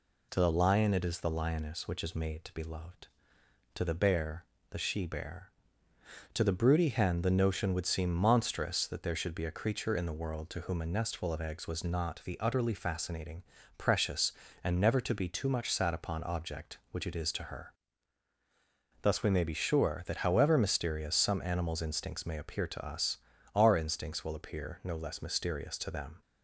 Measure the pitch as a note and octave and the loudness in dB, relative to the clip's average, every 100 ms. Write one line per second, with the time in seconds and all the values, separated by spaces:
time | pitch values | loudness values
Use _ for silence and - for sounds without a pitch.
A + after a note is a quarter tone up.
0 | _ _ _ - F2 E2 F2+ G2+ G#2+ G2 | _ _ _ 2 4 6 4 6 4 2
1 | F2 E2+ E2+ D#2+ E2 D#2+ D#2 D#2 - E2 | 0 -2 -2 0 0 -2 -4 -6 -6 -6
2 | D#2+ E2 D#2+ D#2 - - D#2+ D#2+ E2 - | -4 -2 -4 -4 -8 -8 -8 -8 -10 -16
3 | - _ _ _ _ _ _ - E2+ E2 | -20 _ _ _ _ _ _ -2 0 4
4 | G2+ F2 D#2 D#2+ _ _ _ - - G#2+ | 4 4 0 -6 _ _ _ -6 -4 -2
5 | F2 D#2+ D#2 F2 F#2 _ _ _ _ _ | -2 -4 -6 -12 -16 _ _ _ _ _
6 | - - - - G#2 F2+ A#2+ D#3 E3 A#2 | -20 -20 -10 2 2 6 6 6 6 4
7 | G2 F2 F#2 F#2 G2 F#2 G2 F2+ E2 - | 4 4 4 6 4 4 0 0 0 0
8 | F2+ E2+ G#2+ A#2+ - - D#2+ E2+ - E2 | 0 4 6 4 2 -4 -4 -4 -4 -4
9 | F2 E2 F2 D#2+ D#2+ - A2 G#2+ - G2 | -4 -2 -4 -4 -6 -4 -4 -2 -2 0
10 | E2+ D#2 D#2+ D#2 D#2 - - F2 D#2+ G2 | -2 -4 -4 -4 -6 -8 -4 -2 0 0
11 | A2+ - F2+ D#2+ D#2+ D#2 - D#2+ E2+ F2+ | -2 -2 -2 -2 -4 -6 -6 -4 -2 -2
12 | E2+ - - F2 A2+ C3 A#2 G#2 F2 E2 | -2 -6 -10 -4 -2 0 -2 -2 -4 -4
13 | - E2 D#2+ D#2+ - - - - - G2+ | -6 -6 -8 -12 -14 -20 -20 -2 2 2
14 | - - - - - - F#2 F2 G#2+ B2+ | 0 -2 -4 -4 -20 -6 0 4 4 4
15 | - G#2+ F2+ - C3+ B2+ - - F2+ D#2+ | 0 -2 -2 -2 -2 -2 -2 0 0 0
16 | - D#2+ D#2 E2+ E2 - - - _ F2+ | -4 -4 -2 -4 -4 -10 -12 -20 _ -6
17 | E2+ E2 D#2 - D2+ D2 - _ _ _ | -4 -2 -4 -4 -8 -10 -12 _ _ _
18 | _ _ _ _ _ _ _ _ _ _ | _ _ _ _ _ _ _ _ _ _
19 | G#2 - G#2+ F#2+ E2+ D#2 - D3 F2+ D#2 | 0 2 2 4 2 -2 2 4 2 0
20 | E2+ E2 F2+ F#2+ D3 D3+ G2+ - E2+ D#2 | -6 -2 2 4 6 4 2 0 -2 -2
21 | D#2 - - G2 F2 F2+ E2+ E2 D#2+ - | -2 0 0 0 0 0 0 -2 -2 -4
22 | E2 D#2+ - D#2 - - E2+ - D2 D2+ | -6 -6 -6 -6 -6 -4 -4 -4 -8 -4
23 | - - _ _ - G2+ A2 F2+ D#2 - | -4 -4 _ _ -6 4 6 6 2 -4
24 | D#2+ D2+ D#2+ D#2 - D#2 D2 D#2 F2+ E2 | -6 -6 -6 -6 -6 -8 -8 -8 -6 -4
25 | D2+ - - - F2 D2+ D#2 - - D#2+ | -6 -6 -6 -4 -2 -4 -6 -8 -6 -6
26 | C#2+ D#2+ _ _ | -8 -12 _ _